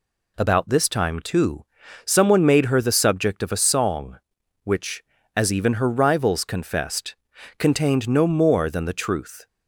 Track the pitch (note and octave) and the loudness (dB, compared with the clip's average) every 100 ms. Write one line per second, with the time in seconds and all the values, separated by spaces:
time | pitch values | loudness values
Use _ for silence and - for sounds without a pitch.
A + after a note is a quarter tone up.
0 | _ _ _ - G#2 F#2 - C3+ - A#2 | _ _ _ -4 0 0 2 0 0 -2
1 | E2+ E2 - E3+ A#2+ D2 - _ - - | -2 -4 -2 0 0 -2 -16 _ -20 -16
2 | - F#3 G3+ G3+ D3+ C#3+ C3 C3 A#2 - | 0 2 4 4 6 4 4 0 2 2
3 | A2+ F#2+ G#2+ - F#2+ G2 - C3+ A2+ D#2 | 2 2 -2 -4 -6 -2 0 0 -2 -4
4 | C2+ B1+ _ _ _ _ - G2 - - | -10 -18 _ _ _ _ -4 -4 -4 -14
5 | _ _ _ A2 G#2 G2 A2 A2+ B2+ A#2+ | _ _ _ -4 -2 0 -2 0 -2 0
6 | C3+ D#3+ B2+ F2 - F#2 E2 E2+ C2+ - | 0 2 0 -2 -4 -8 -4 -6 -6 -10
7 | - - _ - - _ D3+ C#3+ D3+ C3+ | -12 -20 _ -20 -20 _ 0 0 0 -2
8 | A#2 C3+ E3 D#3 D#3+ A2 D#2+ F2+ E2 F2+ | 0 0 0 2 2 2 0 -2 -4 -6
9 | - E2+ - - - _ | -4 -4 -6 -20 -20 _